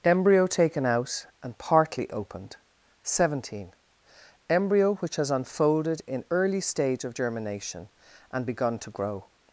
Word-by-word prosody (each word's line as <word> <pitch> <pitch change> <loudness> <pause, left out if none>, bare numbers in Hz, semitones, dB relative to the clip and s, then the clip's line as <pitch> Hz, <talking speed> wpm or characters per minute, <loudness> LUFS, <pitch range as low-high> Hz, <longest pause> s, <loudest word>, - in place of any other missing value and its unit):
Embryo 185 +2 +6
taken 165 -5 +2
out 120 +1 0 0.2
and 125 -3 -12
partly 160 -6 +2
opened. 105 -2 -10 0.5
Seventeen. 120 - -1 0.7
Embryo 200 +4 +4
which 175 -4 -6
has 150 -2 0
unfolded 155 +4 +1
in 130 -2 -6
early 190 +2 +1
stage 130 -7 -1
of 125 -3 -8
germination 115 -5 -6 0.4
and 130 -1 -4
begun 120 -2 -2
to 110 - -12
grow. 100 -1 -6
140 Hz, 125 wpm, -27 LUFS, 120-175 Hz, 0.7 s, Embryo